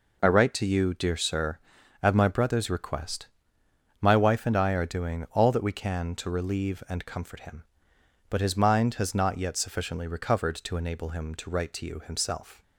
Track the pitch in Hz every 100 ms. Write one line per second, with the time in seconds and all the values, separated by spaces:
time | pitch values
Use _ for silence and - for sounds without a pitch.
0 | _ _ 95 95 127 - 104 95 92 90
1 | 90 82 - 80 78 78 _ _ _ _
2 | 117 104 101 104 123 117 - 90 - 71
3 | 76 - - _ _ _ _ _ _ _
4 | 101 107 107 113 120 107 95 95 85 90
5 | 87 82 82 104 117 123 104 - 101 90
6 | 85 87 87 90 90 98 98 92 - 87
7 | - 98 85 - - 80 - _ _ _
8 | _ _ _ 98 98 98 104 110 117 -
9 | 98 98 95 87 90 - - - - 82
10 | 85 82 - 113 82 80 - 87 85 82
11 | 80 82 78 80 - 87 82 - 82 82
12 | - 85 - 87 - - _